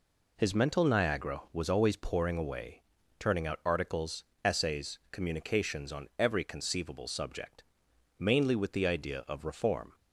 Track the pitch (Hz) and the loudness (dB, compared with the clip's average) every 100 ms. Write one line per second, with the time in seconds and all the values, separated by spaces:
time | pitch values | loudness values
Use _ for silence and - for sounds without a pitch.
0 | _ _ _ - 104 104 139 180 165 110 | _ _ _ -2 0 2 2 4 4 4
1 | 85 73 76 69 - 82 80 95 110 101 | 2 0 -4 -6 -6 -4 0 4 4 2
2 | - 90 85 85 76 64 58 - _ _ | -2 0 0 0 -2 -6 -8 -16 _ _
3 | _ _ 110 90 78 78 87 85 92 82 | _ _ 0 0 0 -2 0 0 0 -2
4 | 80 - - _ 101 - 80 73 71 - | -4 -8 -14 _ 0 2 -2 -2 -6 -12
5 | _ - 90 80 - 107 98 76 71 73 | _ -4 -4 -4 -2 -2 0 -6 -8 -10
6 | 69 - 120 107 - 76 - 92 85 69 | -10 -2 0 0 -4 -6 -4 -4 -4 -8
7 | 62 - 69 - - - _ _ _ _ | -8 -6 -6 -8 -12 -16 _ _ _ _
8 | _ _ 95 131 135 117 98 98 90 85 | _ _ 4 4 4 2 0 2 2 2
9 | 71 67 - 73 78 - 113 69 55 _ | -2 -6 -6 -6 -6 -2 0 0 -6 _
10 | _ | _